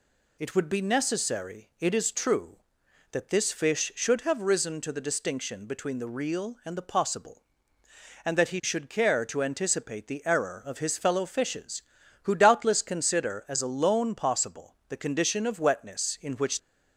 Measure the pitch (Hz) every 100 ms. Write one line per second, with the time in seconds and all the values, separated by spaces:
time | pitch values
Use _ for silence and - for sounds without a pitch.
0 | _ _ _ _ 151 190 156 196 190 247
1 | 262 214 - 110 92 104 - _ 170 220
2 | 220 - 254 147 85 - _ _ _ _
3 | _ 131 - 185 - - 156 151 - -
4 | - 240 330 285 196 190 170 156 156 143
5 | 139 - 170 135 - 101 104 139 143 127
6 | 117 120 147 175 208 240 165 180 180 196
7 | 151 - - - _ _ _ _ _ -
8 | - - 165 170 170 185 - 165 143 -
9 | 226 131 113 143 139 139 190 - - 107
10 | - 139 165 165 95 90 127 127 156 -
11 | 185 180 180 - 254 - - - _ _
12 | - _ - 196 202 233 226 208 - 175
13 | - 175 123 101 - 131 127 131 165 220
14 | 233 208 139 120 - - - _ _ 135
15 | 151 143 165 208 226 202 151 - 107 92
16 | - - 147 127 139 - _ _ _